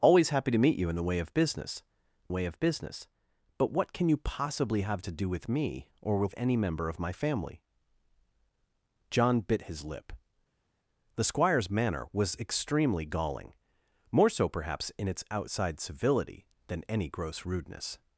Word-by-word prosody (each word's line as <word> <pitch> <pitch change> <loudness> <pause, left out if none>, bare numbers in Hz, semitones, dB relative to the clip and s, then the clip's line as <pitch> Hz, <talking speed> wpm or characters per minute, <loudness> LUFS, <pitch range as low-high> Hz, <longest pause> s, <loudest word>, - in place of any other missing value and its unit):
Always 170 -1 +9
happy 135 -1 +1
to 120 - +4
meet 135 +4 +6
you 90 -2 +1
in 85 - -2
the 85 - -2
way 90 0 0
of 85 - -6
business 160 -1 0 0.5
way 90 0 -1
of 85 - -7
business. 165 -1 -1 0.5
But - - +2
what - - 0
can 175 -2 +2
you 150 - +5
possibly 130 -8 -1
have 100 -1 -2
to 95 - -7
do 95 +4 -3
with 90 +1 -4
me, 115 - -2
or 105 -1 +1
with 100 -1 0
any 125 +1 +2
member 85 -8 0
of 80 - -10
my 85 +1 -3
family?" 135 - -3 1.5
John 120 0 +5
bit 110 +1 0
his 80 -4 -9
lip; 75 -1 -10 1.0
the - - +1
'squire's - - +4
manner 110 +3 0
was 100 -3 0
extremely 140 - +1
galling; 75 -1 -4 0.6
more - - +8
so, - - +2
perhaps, - - -4
in 100 - -2
its 95 - -4
outside - - -2
civility 70 - 0 0.2
than - - -6
any 105 -6 -1
gross 80 +1 -7
rudeness. 90 -3 -6
100 Hz, 170 wpm, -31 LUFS, 85-125 Hz, 1.5 s, Always